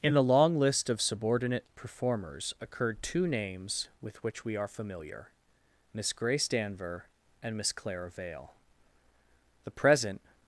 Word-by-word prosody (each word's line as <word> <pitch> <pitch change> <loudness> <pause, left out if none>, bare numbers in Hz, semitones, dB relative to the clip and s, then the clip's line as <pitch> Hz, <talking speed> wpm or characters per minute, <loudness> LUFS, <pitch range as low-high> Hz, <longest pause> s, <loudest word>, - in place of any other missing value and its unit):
In 150 0 +5
the 140 - +8
long 150 +6 +7
list 140 -2 +4
of 120 -3 +1
subordinate 120 +4 +1
performers 120 - -4
occurred 115 -3 -4
two 175 +2 0
names 100 - -3
with 110 -1 -11
which 115 -1 -5
we 110 -2 -4
are 105 0 -2
familiar, 95 -7 -11 0.6
Miss - - 0
Grace 140 +6 +1
Danver 95 -7 -3 0.4
and 115 -1 -5
Miss 105 - +1
Clara 90 -4 -8
Vale. 90 -1 -11 1.1
The - - -9
present 120 -9 +5
110 Hz, 135 wpm, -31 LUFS, 100-125 Hz, 1.1 s, the